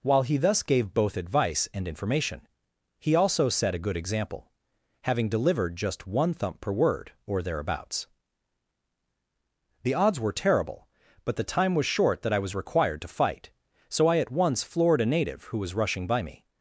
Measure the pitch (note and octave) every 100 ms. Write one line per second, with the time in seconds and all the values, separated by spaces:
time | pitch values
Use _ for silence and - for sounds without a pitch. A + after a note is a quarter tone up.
0 | C3 C3+ B2+ C#3+ E3+ G#3 - C3 G#2+ -
1 | G#2 G2+ F2 C3+ G#2 D2+ - G2+ F2+ D#2
2 | G2+ D3 - - _ _ _ _ _ _
3 | D#3 D#3+ F#3+ - C3 - G2+ F2+ F#2+ E2+
4 | F2 G#2+ G#2 - _ _ _ _ _ _
5 | - A#2 A2 A2 C#3+ D#3+ F2 E2+ G2+ -
6 | G2 G#2+ E3+ E3 F#2+ - - G2+ D#3 D#2
7 | - _ - F#2+ F2 D#2 D2+ D#2+ - -
8 | - _ _ _ _ _ _ _ _ _
9 | _ _ _ _ _ _ _ _ B2 C3+
10 | G#3 E3 A2 - G3 C3 E2 - _ _
11 | _ _ - - A2 - F#3 F3 C3+ -
12 | D#3+ F2+ A2+ G#2 G2 G2 - E3 A#2 D#2
13 | - - B2 - - _ _ _ _ -
14 | D#3+ E3+ B2+ C#3 F3 B2+ - E3+ E3+ D3
15 | A2 D#3+ A2 C2+ - A2 F#2 F#2+ G#2+ G2
16 | F2+ A#2+ E2 - _ _